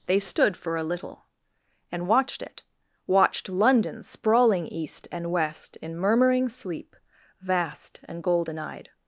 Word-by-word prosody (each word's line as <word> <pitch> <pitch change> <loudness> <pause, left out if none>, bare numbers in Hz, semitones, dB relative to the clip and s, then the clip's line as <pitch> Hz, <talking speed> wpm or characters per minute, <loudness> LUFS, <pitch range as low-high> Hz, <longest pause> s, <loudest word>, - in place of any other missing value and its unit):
They 190 +2 +3
stood 200 -1 +2
for 165 -1 -4
a 165 - -2
little 175 +3 -6 0.7
and 175 0 -4
watched 260 +6 +2
it; - - -11 0.4
watched 190 0 +3
London 220 +3 +3
sprawling 220 -6 +3
east 160 -2 -5
and 170 0 -5
west 155 -3 -2
in 165 +1 -8
murmuring 255 +7 +3
sleep, 190 -9 -5 0.5
vast 180 -5 -2
and 170 0 -9
golden 170 -2 0
eyed. 155 - -9
180 Hz, 140 wpm, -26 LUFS, 165-220 Hz, 0.7 s, They